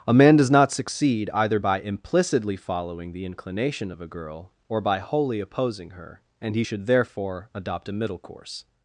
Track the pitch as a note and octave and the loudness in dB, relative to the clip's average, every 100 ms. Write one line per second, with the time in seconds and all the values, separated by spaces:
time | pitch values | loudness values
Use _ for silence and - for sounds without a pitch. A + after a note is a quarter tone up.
0 | - B2 C#3+ D#3 B2+ C#3 C#3 - - - | 6 8 10 8 8 6 4 0 -8 -2
1 | D3 A2+ G#2 G#2+ A2 G#2+ G2 F#2+ G#2 G2+ | 0 0 -2 -2 0 0 0 -2 -4 -8
2 | - F3 F3+ C3+ G#2 F#2+ - F2 F2 E2+ | 0 0 2 0 -2 -6 -6 -6 -6 -10
3 | F2 F2 F#2 F2+ F#2 F#2+ C3+ C#3+ G2 E2+ | -10 -10 -10 -10 -8 -4 -4 -4 -10 -10
4 | E2+ E2+ D#2 D#2 F#2 _ _ A2 G2+ F#2+ | -14 -12 -12 -12 -16 _ _ -2 0 -2
5 | - D3+ C#3 A2 G2 - B2+ G2+ E2+ F2+ | -2 -2 -2 -4 -6 -4 -4 -4 -14 -16
6 | E2 - _ _ A2 G#2+ A#2 G#2 G2+ B2+ | -18 -20 _ _ -4 -2 -2 -4 2 2
7 | A#2 - G2 F#2 A2 G#2 F#2 F2 - G2+ | 2 -6 -8 -8 -12 -10 -8 -8 -8 -6
8 | A2 F2 - - - - _ _ | -6 -8 -14 -18 -16 -18 _ _